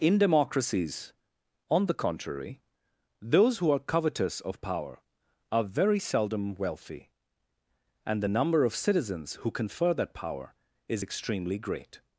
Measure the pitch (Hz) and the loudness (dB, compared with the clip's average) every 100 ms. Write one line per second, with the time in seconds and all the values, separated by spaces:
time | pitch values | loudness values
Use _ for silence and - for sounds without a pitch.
0 | 165 202 196 156 135 139 - 98 82 - | 4 4 6 4 4 0 0 0 -2 -6
1 | - _ _ _ _ _ _ 170 190 - | -14 _ _ _ _ _ _ 0 2 0
2 | 98 82 - 69 71 131 _ _ _ _ | -2 -2 -6 -6 -8 -12 _ _ _ _
3 | _ _ 113 160 233 226 170 143 - 165 | _ _ 2 4 4 2 0 0 0 0
4 | 156 - 92 - 95 - 101 87 73 62 | 0 0 -2 -2 -8 -8 -6 -4 -6 -12
5 | _ _ _ _ _ 117 104 107 202 208 | _ _ _ _ _ -2 0 0 2 2
6 | - 123 107 107 101 92 92 80 - 73 | 0 0 0 0 -4 -2 -4 -4 -10 -14
7 | - _ _ _ _ _ _ _ _ _ | -14 _ _ _ _ _ _ _ _ _
8 | - 107 101 107 151 160 123 - - 190 | -4 0 2 2 2 4 2 2 2 2
9 | 107 85 73 - 117 - 107 - 175 165 | 0 -6 -6 -4 -4 -2 -4 0 0 2
10 | 101 - 85 69 67 _ _ _ - 110 | -2 -4 -6 -6 -10 _ _ _ -6 -4
11 | 95 - - 101 87 104 107 76 71 - | -4 -6 -4 -2 -2 -2 -2 -6 -6 -20
12 | _ | _